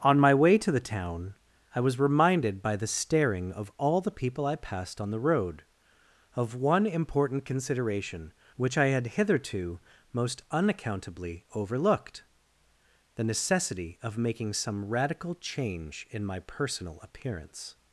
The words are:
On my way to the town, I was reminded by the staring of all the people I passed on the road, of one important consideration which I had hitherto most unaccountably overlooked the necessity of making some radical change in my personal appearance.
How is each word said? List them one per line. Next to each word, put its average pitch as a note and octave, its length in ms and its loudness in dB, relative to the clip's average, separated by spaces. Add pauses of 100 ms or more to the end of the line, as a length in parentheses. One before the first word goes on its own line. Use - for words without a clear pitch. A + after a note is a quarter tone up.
On C#3 160 8
my C#3 140 10
way E3 240 8
to A3 140 0
the C3 80 2
town, F2+ 560 -6 (400)
I B2 60 0
was B2+ 180 2
reminded C#3+ 640 4
by G#2+ 140 0
the A2 100 -2
staring G#2+ 640 0
of G2+ 260 -8
all D#3 240 2
the F#3+ 120 -4
people C3 340 -4
I D3 80 0
passed F#2 460 -8
on G2+ 100 -4
the A2 80 -4
road, A2+ 460 0 (720)
of A#2+ 180 -2
one D#3 320 2
important C#3+ 580 0
consideration A2 880 -4 (240)
which B2+ 200 0
I C#3+ 100 4
had B2+ 320 0
hitherto A2 640 0 (320)
most B2 300 -2 (100)
unaccountably F#2+ 920 -2 (100)
overlooked B2+ 720 -2 (920)
the A2+ 80 -2
necessity F#2 760 -2
of A2 160 -6
making A#2 360 -2
some G2+ 320 -4
radical D3 500 -2
change F2 760 -6
in G#2 140 -6
my F#2+ 140 -4
personal F2+ 640 -8
appearance. - 720 -12 (180)